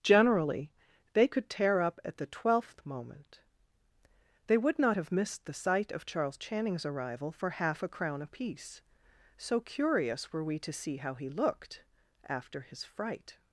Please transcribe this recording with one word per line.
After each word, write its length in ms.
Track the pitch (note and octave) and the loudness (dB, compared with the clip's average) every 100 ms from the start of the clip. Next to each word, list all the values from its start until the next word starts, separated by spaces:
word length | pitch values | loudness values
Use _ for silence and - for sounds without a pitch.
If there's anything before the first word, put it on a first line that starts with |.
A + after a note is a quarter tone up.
Generally, 680 | - G3+ A#3+ G#3 D3+ - D3 _ _ _ _ | 10 10 10 6 2 -2 -6 _ _ _ _
they 140 | G#3+ C4 | 4 4
could 220 | - - | 4 -4
tear 320 | - G3 G3 | 0 2 4
up 180 | E3+ - | 0 -2
at 120 | - - | -10 -8
the 80 | |
twelfth 600 | C#3 - A3+ A#3 - - | -10 -2 2 2 0 -16
moment. 560 | C#3+ C3 A#2+ C#3+ C#3+ - _ _ _ _ _ _ _ _ _ _ - | -10 -8 -10 -16 -20 -20 _ _ _ _ _ _ _ _ _ _ 2
They 100 | A3 | 4
would 220 | C4+ D#4+ | 4 2
not 180 | C4 | 2
have 160 | G3+ D#3 | 2 0
missed 340 | F3+ G3+ - | 0 -2 -6
the 80 | - | -12
sight 380 | C#3 F#3+ F#3+ G#3 | -4 0 0 0
of 140 | - | -8
Charles 320 | - E3+ C#3+ - | -6 -2 -2 -4
Channing's 480 | - G#3+ A3+ F3 | -6 -4 -2 -2
arrival 460 | D3 C#3+ B2+ B2 D3 | -4 -4 -6 -6 -8
for 180 | - F#3 | -6 -6
half 340 | - E3 D3+ | -2 -2 -2
a 60 | F3 | -8
crown 320 | - E3 C#3+ | -4 -6 -4
apiece, 600 | D3 - B3 D3+ - - _ _ _ _ - - | -10 -8 -8 -8 -14 -18 _ _ _ _ -20 -16
so 220 | - A#3+ | -4 -4
curious 720 | - - D4+ C4+ B2 B2 - | -2 -2 2 2 0 -2 -6
were 120 | D#3+ | -6
we 160 | D#3 D#3 | -4 -4
to 120 | - | -6
see 260 | D3 - C3+ | -8 -6 -6
how 180 | C#3 | -6
he 140 | B2+ C3+ | -8 -8
looked, 540 | D3 C4+ - - - _ _ _ _ | 0 0 -2 -14 -18 _ _ _ _
after 360 | - B2+ - C3+ | -8 -8 -6 -12
his 240 | C3 - | -12 -14
fright. 540 | - - A3 - - - _ | -12 -8 -6 -8 -12 -20 _